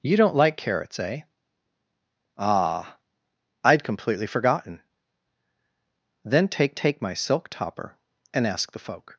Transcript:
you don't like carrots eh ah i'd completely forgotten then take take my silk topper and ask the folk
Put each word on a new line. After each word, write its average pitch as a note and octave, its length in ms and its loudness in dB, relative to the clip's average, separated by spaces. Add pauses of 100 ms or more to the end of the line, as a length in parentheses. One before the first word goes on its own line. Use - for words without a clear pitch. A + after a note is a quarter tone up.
you E3+ 160 2
don't G#3 180 0
like D3+ 220 2
carrots E2+ 420 -6
eh G#2+ 220 -8 (1160)
ah F#2 600 0 (640)
i'd C#3+ 200 6
completely G#2+ 420 -4
forgotten A#2+ 560 -2 (1400)
then D3+ 220 4
take - 320 0
take - 300 -2
my G2 100 -4
silk - 380 -2
topper - 460 -10 (360)
and B2 140 0
ask F#2 260 -4
the A2+ 60 -14
folk - 400 -14